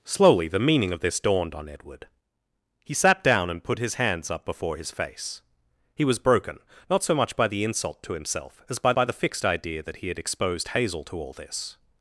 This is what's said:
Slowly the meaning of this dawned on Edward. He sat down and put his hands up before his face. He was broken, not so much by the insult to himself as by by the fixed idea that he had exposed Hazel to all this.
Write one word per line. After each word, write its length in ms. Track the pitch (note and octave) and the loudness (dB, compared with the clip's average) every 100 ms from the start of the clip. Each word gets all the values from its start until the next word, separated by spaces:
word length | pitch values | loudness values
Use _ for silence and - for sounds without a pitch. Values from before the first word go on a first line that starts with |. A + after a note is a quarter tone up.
Slowly 440 | - - F#3+ G2+ E2 | -8 6 8 8 2
the 120 | F#2 | 0
meaning 320 | C3+ D#3 F#2+ | 2 2 2
of 100 | F2 | 0
this 180 | F2 - | -2 0
dawned 360 | G#2+ F#2+ E2+ | 2 2 0
on 140 | D2+ D2+ | -6 -12
Edward. 380 | D2 D2 C2+ - _ _ _ _ _ _ _ | -14 -16 -18 -20 _ _ _ _ _ _ _
He 100 | - | -8
sat 300 | D3+ F#3+ F#3 | 4 4 6
down 260 | C#3 A2 F2+ | 4 4 2
and 140 | E2+ | -4
put 160 | - G#2+ | -4 -4
his 160 | A#2 | -4
hands 360 | - A#2+ E2+ E2 | 0 0 0 -4
up 140 | D#2+ | -6
before 300 | - E2 E2+ | -6 -6 -4
his 160 | D#2 D#2+ | -4 -8
face. 500 | - D#2 - - - _ _ _ _ _ | -6 -8 -8 -12 -12 _ _ _ _ _
He 100 | - | -2
was 140 | C#3+ A#2 | 0 2
broken, 400 | B2+ A#2 - - _ - _ | 4 4 2 -14 _ -20 _
not 140 | F#3+ | 0
so 100 | - | 2
much 220 | D3+ A#2 | 2 2
by 120 | - A2 | 2 0
the 160 | G2+ | 0
insult 380 | G#2+ A2 E2+ - | -2 -2 -6 -8
to 100 | - | -8
himself 500 | E2+ D2+ E2+ C2+ - - | -8 -4 -6 -8 -20 -10
as 100 | B2 | 0
by 140 | B2 | 2
by 140 | B2 | 2
the 100 | B2 | 0
fixed 300 | - F3 - | 0 -4 -2
idea 380 | G2+ E2+ E2 D#2 | -2 -2 -4 -8
that 140 | D#2 D2+ | -8 -8
he 120 | F#2 | -8
had 100 | E2 | -6
exposed 500 | - - F#2+ E2+ - | -6 -2 -2 -2 -4
Hazel 360 | A#2+ A#2 E2+ | -2 -2 -4
to 120 | - F2 | -8 -10
all 160 | C#2+ | -10
this. 460 | - C#2+ - - - _ _ | -12 -12 -12 -12 -16 _ _